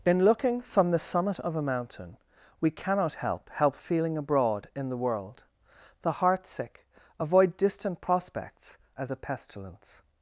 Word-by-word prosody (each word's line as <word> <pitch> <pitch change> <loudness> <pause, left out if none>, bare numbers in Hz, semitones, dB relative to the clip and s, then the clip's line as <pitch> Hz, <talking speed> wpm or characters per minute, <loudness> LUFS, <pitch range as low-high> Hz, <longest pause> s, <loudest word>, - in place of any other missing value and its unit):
In 180 +1 +5
looking 240 +3 +4
from 195 -7 +3
the 170 - +4
summit 175 +4 0
of 175 -2 -4
a 155 - -1
mountain 120 - -5 0.4
we 160 - +3
cannot 190 0 -1
help - - -4
help 145 -2 +2
feeling 165 -1 -1
abroad 130 -9 +1
in 135 -1 -5
the 130 - -4
world. 115 -6 -4 0.6
The - - +1
heart 185 +1 +2
sick - - -7 0.3
avoid 185 +2 +5
distant 200 -2 0
prospects 180 0 -3 0.2
as 135 0 -6
a 135 - -4
pestilence." 100 -9 -10
160 Hz, 155 wpm, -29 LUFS, 130-185 Hz, 0.6 s, In